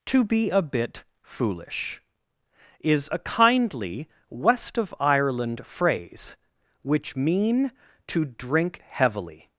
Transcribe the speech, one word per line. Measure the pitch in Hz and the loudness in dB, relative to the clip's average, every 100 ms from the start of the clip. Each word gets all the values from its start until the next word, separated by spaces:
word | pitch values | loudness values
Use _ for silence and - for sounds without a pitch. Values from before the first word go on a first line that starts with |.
"To | - 262 | 2 2
be | 214 226 220 | 4 2 2
a | 196 | 2
bit | 156 123 120 - - _ | 2 -2 -4 -6 -20 _
foolish" | - - 113 87 82 - - - _ _ _ _ _ _ - _ | -20 -2 0 0 -6 -8 -8 -12 _ _ _ _ _ _ -20 _
is | 156 151 143 | 2 2 2
a | 135 | -6
kindly, | - - 226 254 240 131 95 104 156 _ _ | -4 4 6 6 0 -2 -6 -6 -10 _ _
West | 120 165 247 - - | 0 2 2 -2 -4
of | 196 - | -4 -2
Ireland | 143 139 139 123 117 117 - | 2 2 2 0 -4 -6 -10
phrase | - 175 98 87 - - - _ _ _ _ | 0 0 0 -6 -12 -12 -14 _ _ _ _
which | 135 147 - 135 | -2 -2 -2 -4
mean | 143 185 214 247 269 _ _ _ - | 0 2 2 2 0 _ _ _ -4
to | 170 151 | -2 -2
drink | 117 127 156 175 - - | -6 -2 0 0 -6 -16
heavily. | - 127 104 87 78 _ | 0 0 0 -10 -14 _